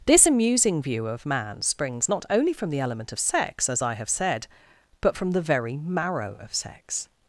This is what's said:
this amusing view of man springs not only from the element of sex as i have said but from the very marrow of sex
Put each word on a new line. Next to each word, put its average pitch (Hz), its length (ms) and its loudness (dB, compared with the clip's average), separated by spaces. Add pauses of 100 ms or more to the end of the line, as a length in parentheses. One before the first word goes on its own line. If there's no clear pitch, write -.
this 339 220 8
amusing 240 560 4
view 113 260 -2
of 117 180 -8
man 113 360 -4
springs 123 460 -4
not 190 220 -2
only 285 240 4
from 185 160 -4
the 143 100 0
element 117 320 -4
of - 80 -8
sex - 500 -2
as 127 140 -2
i 117 140 -2
have 107 140 -8
said 127 380 -2 (540)
but - 160 2
from 180 180 -2
the 180 80 2
very 139 440 0
marrow 165 580 -4
of 107 100 -14
sex - 560 -10 (200)